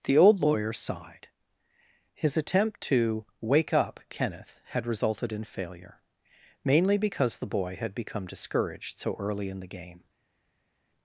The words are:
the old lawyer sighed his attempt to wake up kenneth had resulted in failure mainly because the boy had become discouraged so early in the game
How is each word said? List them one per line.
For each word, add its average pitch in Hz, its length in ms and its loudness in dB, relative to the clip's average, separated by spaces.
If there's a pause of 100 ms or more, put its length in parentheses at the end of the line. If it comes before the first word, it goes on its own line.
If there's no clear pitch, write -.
the 135 120 4
old 190 240 8
lawyer 113 320 2
sighed - 540 -6 (840)
his - 240 0
attempt 196 440 0
to 113 440 2 (140)
wake 139 320 2
up 123 280 0 (100)
kenneth - 500 -6 (100)
had 117 180 -4
resulted 113 440 0
in 107 120 -6
failure 90 580 -10 (640)
mainly 175 320 4
because 190 420 0
the - 80 -8
boy 98 300 -4
had 107 180 -6
become 104 320 -6
discouraged 92 720 -4
so 107 200 -4
early 101 320 -4
in 95 100 -6
the 92 80 -10
game 87 360 -14 (1000)